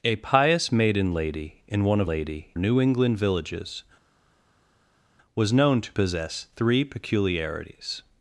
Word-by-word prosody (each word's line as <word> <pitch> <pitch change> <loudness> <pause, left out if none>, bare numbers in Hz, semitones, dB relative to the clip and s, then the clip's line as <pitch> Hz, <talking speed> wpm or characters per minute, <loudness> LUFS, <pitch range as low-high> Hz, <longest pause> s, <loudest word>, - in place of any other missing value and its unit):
A 115 -1 +2
pious 145 +7 +3
maiden 105 -6 +2
lady, 80 0 -6
in 100 -1 -1
one 105 +1 +3
of 100 -4 0
lady 80 0 -6
New 110 +8 +2
England 125 -3 +3
villages, 95 -6 -4 1.5
was 110 -1 +1
known 135 -1 +5
to 110 - -12
possess 90 -5 -3
three 120 +4 +3
peculiarities. 100 - -4
105 Hz, 125 wpm, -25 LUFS, 85-120 Hz, 1.5 s, known